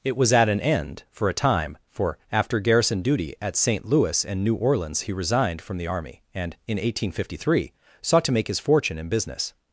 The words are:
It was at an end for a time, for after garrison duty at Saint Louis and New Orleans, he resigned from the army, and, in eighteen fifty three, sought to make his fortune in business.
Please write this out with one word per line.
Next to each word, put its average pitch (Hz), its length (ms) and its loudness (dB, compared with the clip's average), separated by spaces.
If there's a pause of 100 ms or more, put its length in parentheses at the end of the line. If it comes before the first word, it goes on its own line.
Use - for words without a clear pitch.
It 131 140 -2
was 120 160 4
at 117 160 6
an 101 120 0
end 85 500 -2
for 104 180 -2
a 90 100 -4
time, 87 380 0 (140)
for 87 280 -2 (120)
after 107 300 0
garrison 110 420 2
duty 101 380 -2
at 101 160 -6
Saint - 280 0
Louis 110 400 2
and 98 200 -2
New 113 100 2
Orleans, 98 480 -2
he 104 100 -6
resigned 92 480 0
from - 160 -8
the 85 120 -4
army, 82 340 -6 (100)
and, 87 220 -4 (140)
in 107 100 -2
eighteen 110 320 -2
fifty - 280 -6
three, 131 340 0 (280)
sought 165 260 4
to 139 60 2
make 113 140 2
his 101 140 -4
fortune 143 380 2
in 80 100 -6
business. - 460 -4 (180)